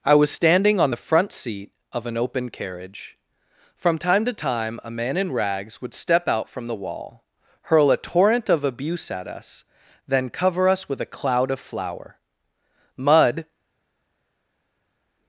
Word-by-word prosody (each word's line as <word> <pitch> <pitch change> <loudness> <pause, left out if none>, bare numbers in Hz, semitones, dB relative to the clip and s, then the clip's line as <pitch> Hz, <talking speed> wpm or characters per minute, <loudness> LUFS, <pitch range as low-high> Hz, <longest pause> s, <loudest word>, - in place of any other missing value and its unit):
I 145 +1 +6
was 150 0 +6
standing 185 +5 +5
on 135 -6 +3
the 120 - -3
front 165 +9 +1
seat 100 -4 -3 0.2
of 120 0 -6
an 115 -1 -5
open 125 +1 -3
carriage; 95 +1 -10 0.6
from 165 -2 0
time 180 +6 +2
to 245 - 0
time 115 - -3
a 115 - -10
man 120 +6 -3
in 190 -1 -1
rags 100 +1 -3
would 125 - -9
step 170 +1 +2
out 110 - -1
from 120 -2 -9
the 115 -4 -5
wall, 95 - -10 0.4
hurl 150 -4 +5
a - - +4
torrent 215 +6 +2
of 150 - +3
abuse 145 +6 -3
at 90 -1 -7
us, - - -10 0.4
then 130 -1 0
cover 185 +5 +1
us 190 0 +1
with 140 - -5
a - - -7
cloud 130 +1 0
of 135 - -3
flour. - - -9 0.8
Mud 155 +2 +4
135 Hz, 160 wpm, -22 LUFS, 120-175 Hz, 0.8 s, I